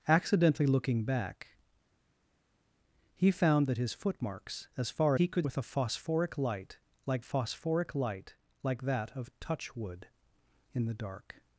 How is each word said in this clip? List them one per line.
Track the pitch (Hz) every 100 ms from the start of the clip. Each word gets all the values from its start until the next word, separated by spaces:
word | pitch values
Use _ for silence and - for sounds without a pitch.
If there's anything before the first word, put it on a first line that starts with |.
| -
Accidentally | 165 - 185 165 147
looking | 143 131 131 117
back, | 110 131 92 - - _ _ _ _ _ _ _ _ _ _ _ _ _ _ _ _
he | _ 190
found | - 165 147 139
that | 120
his | 123
footmarks, | - 202 - 110 95 - - - -
as | 123
far | - 156
he | 135 175
could | 180
with | 151 135
a |
phosphoric | - - 120 - - 160 170 -
light | 131 101 95 - _ _ -
like | 131
phosphoric | - 139 117 - 165 160 170
light | 143 120 98 - _ _ _
like | 131 123
that | 127 127 110 135
of | 120 _
"touchwood" | - 160 - 117 104 90 - _ _ _ _ _ _
in | 127
the | 113
dark. | 107 104 95 _ - _